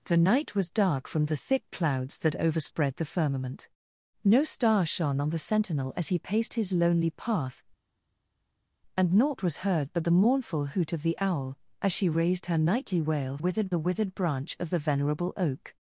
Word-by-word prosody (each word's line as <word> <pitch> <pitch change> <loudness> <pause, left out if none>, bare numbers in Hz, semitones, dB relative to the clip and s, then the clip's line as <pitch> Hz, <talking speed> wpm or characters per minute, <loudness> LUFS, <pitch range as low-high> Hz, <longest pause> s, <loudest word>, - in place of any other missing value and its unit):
The 170 - +2
night 205 - +3
was 190 -4 0
dark, 180 -11 +1
from 150 -1 0
the 155 0 -1
thick 265 - -1
clouds 135 -5 -1
that 160 -2 +1
overspread 155 -3 0
the 165 - -3
firmament. 135 -6 -3 0.5
No 230 +8 +6
star 220 -9 +3
shone 150 -4 0
on 145 - 0
the 165 +1 -2
sentinel 160 -9 -1
as 175 - -1
he 180 - +1
paced 215 +8 -1
his 210 -5 -1
lonely 170 -1 +3
path, 155 - -4 1.3
and 185 -2 +2
naught 255 +1 +3
was 170 -5 0
heard 170 -8 0
but 170 -2 -2
the 170 +1 +4
mournful 200 - +2
hoot 170 +2 -2
of 160 - -4
the 165 0 0
owl, 140 -9 -2 0.2
as 195 - +3
she 190 0 +2
raised 170 +3 +1
her 170 -2 0
nightly 180 - +1
wail 145 -3 -2
withered 180 +5 -2
the 175 - +1
withered 185 +4 -1
branch 150 -7 -2
of 175 - -3
the 175 - 0
venerable 150 +3 -1
oak. 150 -8 -3
170 Hz, 185 wpm, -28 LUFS, 150-190 Hz, 1.3 s, No